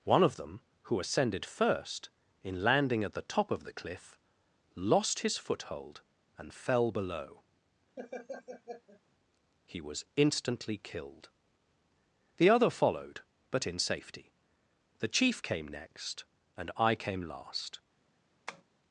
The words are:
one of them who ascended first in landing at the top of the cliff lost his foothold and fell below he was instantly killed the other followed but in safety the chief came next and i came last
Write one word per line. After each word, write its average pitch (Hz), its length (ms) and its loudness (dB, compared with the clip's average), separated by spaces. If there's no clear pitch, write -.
one 135 200 8
of 147 120 4
them 78 260 -12
who 110 160 0
ascended 98 460 0
first - 640 -2
in 92 200 -4
landing 123 400 4
at 95 100 -4
the - 160 -8
top - 240 0
of 95 120 -2
the - 100 -14
cliff - 420 -12
lost 127 460 2
his 220 160 -2
foothold - 640 -6
and 76 160 -14
fell 120 360 2
below 90 520 -4
he - 160 -10
was 76 240 -10
instantly 123 600 2
killed 76 520 -10
the 175 140 8
other 233 180 8
followed 78 540 0
but - 160 0
in 87 120 -4
safety - 540 -4
the - 80 -4
chief 254 360 2
came 80 260 -4
next - 560 -12
and 85 200 -8
i 113 200 6
came 95 260 -4
last - 600 -10